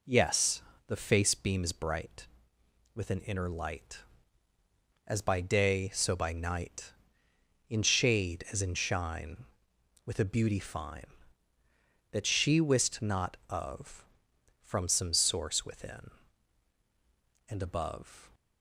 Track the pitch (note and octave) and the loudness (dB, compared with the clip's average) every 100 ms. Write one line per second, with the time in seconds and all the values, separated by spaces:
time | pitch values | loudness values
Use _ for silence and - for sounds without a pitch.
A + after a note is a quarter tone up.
0 | - A#2+ F#2+ - - - - - - G#2 | 6 4 6 2 0 -2 -8 -20 -8 -8
1 | - G#2 G2+ - G2+ F#2+ E2+ - D#2+ D#2+ | 4 6 6 2 0 0 -2 -4 -2 -2
2 | - - - - _ _ _ _ _ A2+ | -4 -16 -20 -20 _ _ _ _ _ -10
3 | G2 F#2+ - F#2+ F2+ D#2+ D#2 D#2 - - | -4 -4 -4 -4 -4 -4 -6 -8 -14 -20
4 | - - _ _ _ _ _ _ _ _ | -20 -20 _ _ _ _ _ _ _ _
5 | - G#2+ G#2 F#2+ F#2+ G#2 G2+ F#2+ F#2+ - | -6 -2 0 0 2 4 4 2 -2 -2
6 | - F2+ E2 E2 E2+ F2 - - - _ | -2 0 -2 -2 -2 -4 -6 -12 -16 _
7 | _ _ _ _ _ _ _ A2+ G2+ - | _ _ _ _ _ _ _ 0 2 4
8 | C3 A2 F#2 E2 - G2+ F#2+ F2 - F#2+ | 6 4 2 -4 -6 -4 -2 -2 0 0
9 | E2+ D#2+ D#2+ - - _ _ _ _ _ | -2 -6 -10 -14 -18 _ _ _ _ _
10 | - A2+ G2+ A#2 A2+ G2+ - - D2+ D2 | -6 -2 0 2 2 0 -4 -8 -8 -12
11 | - - - _ _ _ _ _ _ _ | -16 -20 -20 _ _ _ _ _ _ _
12 | _ G#2+ - - C#3+ D#3+ D#3 B2+ - - | _ -4 0 2 4 4 6 4 2 0
13 | G#2 F#2+ F2+ - - F2 C#2+ - - - | -2 0 -2 -6 -6 -6 -6 -10 -14 -18
14 | - _ _ _ _ _ - G#2 F2 - | -20 _ _ _ _ _ -4 -4 0 0
15 | F2+ D#2+ - F2 D#2 - - - - - | 2 2 2 0 -2 -4 -4 -12 -12 -12
16 | - - _ _ _ _ _ _ _ _ | -16 -20 _ _ _ _ _ _ _ _
17 | _ _ _ _ - G2+ F#2 E2+ D#2 - | _ _ _ _ -10 -6 -4 -2 -4 -6
18 | - - - _ _ _ | -14 -20 -20 _ _ _